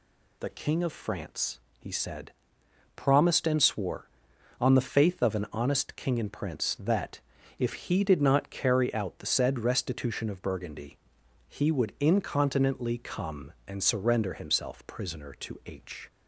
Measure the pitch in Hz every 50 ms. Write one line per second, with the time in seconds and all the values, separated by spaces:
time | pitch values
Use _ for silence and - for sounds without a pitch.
0 | _ _ _ _ _ _ _ _ - 101 - - - 151 156 170 175 160 - -
1 | - - 98 87 76 - _ - - - - - _ _ _ _ - 98 92 -
2 | - - 78 73 71 - - _ _ _ _ _ _ _ _ _ _ _ _ -
3 | - 143 135 143 165 175 170 - - 160 156 156 - - - - 98 90 80 -
4 | - _ _ _ _ _ _ _ - - - _ 120 131 135 131 127 - - 143
5 | 147 180 175 - 131 113 104 107 104 - - 110 120 135 143 - - - - -
6 | - 139 123 117 110 101 - - 107 92 85 - - - - - 101 113 117 101
7 | - - - - _ _ _ - - - - - 131 117 - - - - 175 190
8 | 202 - 190 151 143 139 135 143 - _ - - - 131 127 127 127 - - 110
9 | 101 92 - _ - - - - 123 131 139 127 107 120 127 - - - 120 -
10 | - 120 107 - 117 110 98 90 - 98 95 87 82 80 73 73 71 71 - _
11 | _ _ _ _ _ _ _ _ _ _ - - 147 156 160 135 117 101 - _
12 | 143 151 185 202 - - - 143 147 143 - 139 135 135 135 - 123 117 120 117
13 | _ - - - 95 80 76 71 67 69 - _ _ - 98 98 - - - 101
14 | 95 117 120 117 101 95 82 - 90 78 - - - 67 - - - - - -
15 | 104 85 80 78 73 73 - _ - - - - - - 80 73 - - - -
16 | - - _ _ _